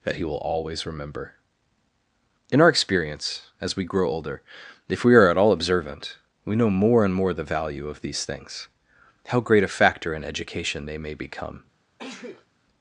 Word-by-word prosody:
That - - -3
he - - -6
will - - -5
always 80 0 -5
remember. 75 -3 -11 1.2
In - - +4
our - - +9
experience, 75 -6 -1 0.2
as - - -4
we 95 - -3
grow 95 +1 -1
older, 80 - -7 0.5
if - - -4
we 120 - +7
are 120 - +9
at 85 - +1
all 105 +3 +6
observant, 85 -3 -2 0.3
we 105 - -4
know 115 -2 +3
more 110 +4 +4
and 95 - 0
more 95 -1 0
the 80 - -7
value 75 -1 -6
of 75 - -12
these 70 0 -5
things - - -11 0.6
how 125 0 0
great 110 -2 +4
a 95 - +1
factor 85 - +2
in 80 -2 -8
education 75 - -6
they 75 0 -9
may 75 -1 -10
become! - - -12
85 Hz, 175 wpm, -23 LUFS, 75-95 Hz, 1.2 s, our